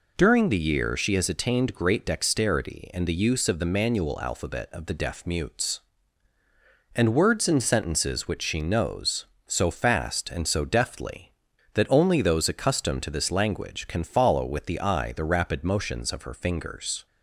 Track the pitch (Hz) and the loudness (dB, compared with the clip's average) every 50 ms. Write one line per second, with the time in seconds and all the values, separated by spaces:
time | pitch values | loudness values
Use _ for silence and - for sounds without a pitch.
0 | _ _ _ - 131 226 240 240 220 180 110 87 78 78 76 67 58 57 60 - | _ _ _ 4 6 6 6 6 4 4 2 2 2 2 2 2 0 0 -2 -2
1 | - - 101 95 90 - 85 - - 120 123 123 127 123 - - 87 87 104 - | 0 0 2 2 2 0 -2 -2 -2 0 2 2 0 0 -2 0 2 2 2 2
2 | - - 85 - - - - - 110 107 85 69 - - - - - - - 90 | 0 -4 -4 -2 -2 -2 0 0 2 2 0 0 -2 -4 -10 -12 -16 -10 -4 -2
3 | 87 82 82 80 104 117 127 - - - 95 78 85 85 92 101 107 120 120 104 | -2 0 0 2 2 2 2 2 0 0 0 0 0 0 0 0 0 2 0 0
4 | 82 73 65 - 62 62 60 - - 69 - 62 53 - - - 80 - 87 76 | 0 -2 -2 -4 -6 -6 -6 -6 -8 -8 -6 -8 -8 -8 -10 -12 -8 -8 -4 -4
5 | - 65 - - - 87 85 85 76 - _ - - - - - _ _ _ _ | -4 -6 -6 -8 -6 -4 -4 -4 -4 -6 _ -6 -4 -4 -4 -8 _ _ _ _
6 | _ _ _ _ _ _ _ _ _ _ _ _ _ _ _ _ _ _ - - | _ _ _ _ _ _ _ _ _ _ _ _ _ _ _ _ _ _ 0 2
7 | 117 110 110 143 185 220 233 214 - - 160 135 117 - 127 110 - 85 78 - | 2 4 6 4 4 4 4 2 2 2 2 2 2 2 0 2 0 0 -2 -2
8 | - 67 64 - - - 85 - - - - 80 76 82 104 117 95 60 50 - | -2 -2 -4 -4 -4 -6 -6 -4 -4 -4 -4 -2 -2 0 2 2 0 0 -4 -4
9 | 101 - - - - _ _ _ _ - - - 98 85 - - - 120 117 82 | -4 -4 -4 -4 -8 _ _ _ _ -6 -2 0 0 0 0 0 2 2 2 2
10 | 64 55 - - - - - 87 80 - - 80 73 65 - 117 127 - - - | 0 -2 -6 -6 -6 -6 -6 -4 -2 -2 0 -2 0 2 2 2 2 0 -4 -10
11 | 60 - - - - _ _ _ _ _ _ _ _ _ _ 107 107 - 135 143 | -10 -10 -10 -12 -18 _ _ _ _ _ _ _ _ _ _ 0 2 4 6 6
12 | 175 190 180 147 98 87 80 80 - - 80 - - 135 131 - - 80 69 65 | 6 6 4 4 4 4 2 2 2 -2 -4 0 -2 0 0 0 -2 -2 -4 -2
13 | - 71 71 76 - - 85 92 107 107 90 - - - - - - - - 87 | -4 -4 -4 -4 -2 0 0 0 0 0 -2 -4 -6 -10 -10 -12 -10 -6 -4 -4
14 | 80 - - 131 127 117 80 69 64 64 71 76 - - 85 - - 101 95 73 | -4 0 2 4 4 4 4 2 0 -2 -4 -6 -4 -4 -6 -2 -2 0 0 0
15 | 58 58 58 - 78 78 87 87 82 - 78 69 - 90 98 104 - - 64 58 | -2 -4 -4 -4 0 0 2 0 2 0 -2 -2 0 -2 -2 0 -2 -4 -6 -6
16 | 58 - - - - - - - - 90 87 80 - - - - - - - - | -6 -8 -8 -8 -10 -12 -12 -6 -4 -4 -2 -2 -6 -8 -12 -10 -8 -8 -8 -8
17 | - _ _ _ | -10 _ _ _